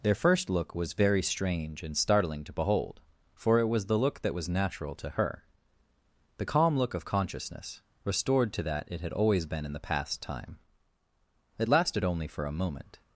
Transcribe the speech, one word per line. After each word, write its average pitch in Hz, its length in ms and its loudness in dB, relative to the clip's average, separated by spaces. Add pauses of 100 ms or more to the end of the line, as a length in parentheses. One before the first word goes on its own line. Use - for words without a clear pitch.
Their 104 120 4
first 180 340 2
look 87 240 0
was 85 200 -2
very 101 280 4
strange 82 640 -2
and 78 120 -6
startling 85 500 2
to - 80 -14
behold; 82 480 0 (340)
for 113 240 4
it 117 80 2
was 110 180 0
the 107 140 2
look 135 220 0
that 98 120 0
was 85 160 -4
natural 87 460 -2
to 73 160 -8
her; - 320 -2 (960)
the 104 80 -2
calm 156 320 4
look 131 160 2
of 87 120 -4
consciousness, - 760 -4 (220)
restored 123 500 2
to 90 100 -4
that 78 280 -4
it 85 100 -6
had 85 120 -4
always 101 320 4
been 76 200 -4
in 73 80 -6
the 73 60 -6
past - 420 -4
time. - 360 -8 (1000)
It 113 100 0
lasted 143 340 2
only 87 240 0
for 73 180 -4
a 71 60 -2
moment. 80 460 -4 (180)